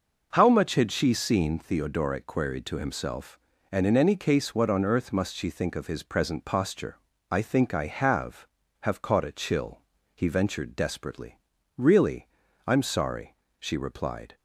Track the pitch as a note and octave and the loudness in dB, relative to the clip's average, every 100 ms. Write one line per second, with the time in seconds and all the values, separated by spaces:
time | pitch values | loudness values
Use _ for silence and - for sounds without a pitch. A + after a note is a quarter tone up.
0 | _ _ _ - A#3 A3+ F3+ - A2+ - | _ _ _ 4 6 6 4 2 0 2
1 | C#3 A2+ - A2 D#2 D#2+ - F2 D2 D#2+ | 0 0 2 2 2 -2 -2 -2 -2 -2
2 | C#2+ C2+ - - C#2+ C2 - D2 C#2 - | -2 -4 -6 -4 -4 -4 -6 -6 -6 -6
3 | D2 B1+ - - _ _ _ G2 F#2+ A#2+ | -6 -6 -12 -20 _ _ _ 0 4 6
4 | E3 G3 - C#3+ - A2 A2 G2 G2 A#2+ | 6 2 2 2 0 -2 2 2 2 0
5 | - F#2+ F#2 - F2 - F2 D#2+ C#2+ D#2 | 0 -2 -2 -4 -8 -4 -4 -4 -6 -8
6 | - F#2 D#2+ D2+ - G2 F#2+ - - - | -4 -2 -2 -4 -2 -2 -2 -8 -12 -12
7 | _ _ _ - A#2 C3 B2 D#2+ D2+ - | _ _ _ -4 0 0 0 -2 -6 -2
8 | C3+ G2 B1 - - _ _ _ - G2 | 0 0 -4 -14 -20 _ _ _ -6 -4
9 | - G2+ D2 - - E2 A1+ - _ _ | 0 0 0 -10 -2 -2 -2 -14 _ _
10 | _ _ F2 F#2 G2 - B1+ B1 D2 - | _ _ 0 2 0 -2 -8 -4 -4 -4
11 | C#2+ - A#1+ _ _ _ _ - B2+ G3+ | -12 -12 -16 _ _ _ _ 2 6 6
12 | G#2 B1 _ _ _ _ - C3 - - | 4 -2 _ _ _ _ 0 0 0 -2
13 | C2+ A#1+ - _ _ _ - D2 C2 - | -2 -4 -12 _ _ _ -6 -4 -6 -6
14 | C#2+ A#1 A#1 - | -6 -6 -16 -20